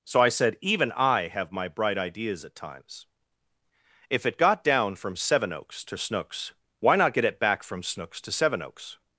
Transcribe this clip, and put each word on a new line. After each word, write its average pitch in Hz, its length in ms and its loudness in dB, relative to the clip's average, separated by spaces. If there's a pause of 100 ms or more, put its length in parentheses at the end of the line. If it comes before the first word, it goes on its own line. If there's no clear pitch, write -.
So - 180 4
I 120 80 8
said 113 320 2
even 185 320 0
I 120 340 2
have 87 240 -6
my 92 160 -4
bright 101 300 -2
ideas 92 460 -4
at 78 120 -18
times - 500 -16 (1040)
'if 127 160 -2
it 120 140 0
got 185 240 4
down 120 320 2
from 95 200 -8
Sevenoaks 98 680 -2
to - 120 -10
Snooks, - 560 -6 (260)
why 131 160 6
not 175 200 2
get 117 120 2
it 101 120 0
back 104 240 0
from 90 200 -10
Snooks - 400 -10
to - 100 -10
Sevenoaks?' 104 680 -4 (200)